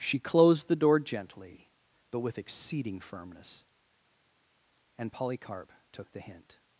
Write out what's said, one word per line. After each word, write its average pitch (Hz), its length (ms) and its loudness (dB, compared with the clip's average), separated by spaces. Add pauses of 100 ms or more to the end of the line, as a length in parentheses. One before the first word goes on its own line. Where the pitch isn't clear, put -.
She - 160 -2
closed 165 500 6
the 175 80 4
door 151 240 6
gently, 98 720 -8 (380)
but 120 120 -2
with 120 180 -2
exceeding 104 600 -6
firmness, 87 640 -14 (1300)
and, 113 160 -6
Polycarp 123 640 -8 (180)
took - 220 -16
the 98 80 -12
hint. 87 380 -20 (200)